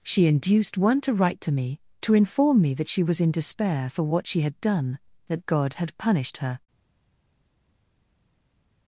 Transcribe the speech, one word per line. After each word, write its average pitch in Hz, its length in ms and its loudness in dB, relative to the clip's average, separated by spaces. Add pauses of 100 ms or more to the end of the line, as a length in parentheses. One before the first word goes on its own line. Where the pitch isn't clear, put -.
She 180 240 2
induced 180 500 2
one 226 240 2
to 269 120 -2
write 190 280 0
to 160 100 -4
me, 131 280 -4 (220)
to 220 140 2
inform 247 460 4
me 143 120 2
that 147 160 -4
she 185 140 0
was 165 180 0
in 165 100 2
despair 156 580 -2
for 165 140 -4
what 160 240 -2
she 170 140 -2
had 147 200 -4
done; 156 380 -2 (280)
that 165 180 -6
God 143 300 0
had 170 220 -6
punished 180 400 -2
her. 127 240 -6 (2250)